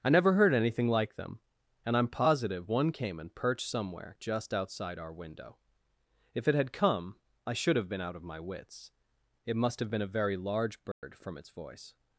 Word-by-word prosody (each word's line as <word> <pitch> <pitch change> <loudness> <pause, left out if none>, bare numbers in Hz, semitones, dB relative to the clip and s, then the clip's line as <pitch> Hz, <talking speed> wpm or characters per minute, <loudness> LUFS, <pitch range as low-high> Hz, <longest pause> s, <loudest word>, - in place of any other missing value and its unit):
I 130 - +3
never 180 +5 +8
heard 205 +1 +7
anything 120 0 +3
like 110 -2 +2
them, - - -11 0.4
and 115 +1 +1
I'm 120 0 +4
positive 115 - +2
one 130 +9 +2
came 95 - -6
and 80 +2 -13
perched 125 0 -1
somewhere 95 -8 -6
just 110 -1 -4
outside 90 -2 -4
our 80 -1 -10
window. 80 -1 -14 0.8
If - - -4
it 150 - +7
had 140 -3 +1
come 105 - +1 0.3
I 120 - -3
should 165 +8 +2
have 105 -7 0
been 100 -3 -4
out 90 0 -6
of 85 - -14
my 80 -2 -10
wits: 90 +3 -12 0.5
it 115 -1 -2
must 120 +1 +1
have 120 -3 -3
been 110 -1 -1
a 100 - -2
very 100 -1 0
large 105 +4 -2
bird, - - -11
from - - -11
its - - -16
voice. - - -14
110 Hz, 200 wpm, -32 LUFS, 90-120 Hz, 0.8 s, never